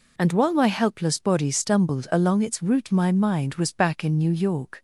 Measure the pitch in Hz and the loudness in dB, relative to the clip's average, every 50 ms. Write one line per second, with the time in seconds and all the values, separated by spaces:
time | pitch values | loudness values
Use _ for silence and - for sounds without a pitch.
0 | _ _ _ - 180 170 170 196 269 330 349 302 262 214 190 - 226 214 - - | _ _ _ 0 0 2 2 2 2 2 2 2 2 2 2 0 -2 -2 -2 -2
1 | 170 160 156 - _ 202 185 165 147 143 139 - - - 208 202 190 151 139 131 | -4 -4 -4 -2 _ 0 0 0 0 -2 -2 -4 -2 0 2 2 2 2 0 -4
2 | 127 - - 175 175 180 190 208 220 226 - - 170 185 247 269 - - 190 185 | -4 -2 0 0 2 2 2 0 -2 -2 -4 -6 -2 0 0 0 0 0 0 2
3 | 180 180 185 190 208 214 196 156 139 135 147 - 170 - - - 185 170 160 - | 2 2 2 2 2 0 0 0 -2 -4 -2 -4 -4 -4 0 0 0 0 0 -2
4 | - 156 156 156 160 165 170 160 190 196 180 143 131 _ - - | -2 -2 0 2 2 0 0 0 0 -2 -2 -4 -6 _ -14 -20